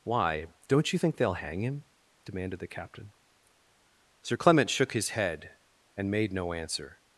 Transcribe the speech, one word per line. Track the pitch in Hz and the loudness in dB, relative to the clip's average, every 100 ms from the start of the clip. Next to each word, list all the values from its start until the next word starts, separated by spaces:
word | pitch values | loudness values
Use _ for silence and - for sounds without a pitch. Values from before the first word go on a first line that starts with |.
"Why, | - 117 85 78 80 _ - | 0 0 2 0 -6 _ 2
don't | 135 156 | 2 2
you | 185 | 0
think | 170 - | 0 2
they'll | 117 | 0
hang | 90 76 85 | 0 -6 -4
him?" | 120 143 - _ _ _ | -4 -6 -12 _ _ _
demanded | - 98 92 92 | -10 -8 -6 -8
the | 90 | -10
Captain. | - 85 - 104 _ _ _ _ _ _ _ _ _ _ _ | -10 -12 -14 -20 _ _ _ _ _ _ _ _ _ _ _
Sir | - 120 | -6 4
Clement | 180 165 107 | 6 6 4
shook | - 131 | 0 0
his | 113 - | 0 -2
head, | 117 95 78 - - _ _ _ - | -2 -2 -2 -12 -20 _ _ _ -6
and | 98 | -2
made | 104 107 | 0 0
no | 95 87 | -2 -4
answer. | 85 80 - 69 - _ | -6 -6 -8 -10 -18 _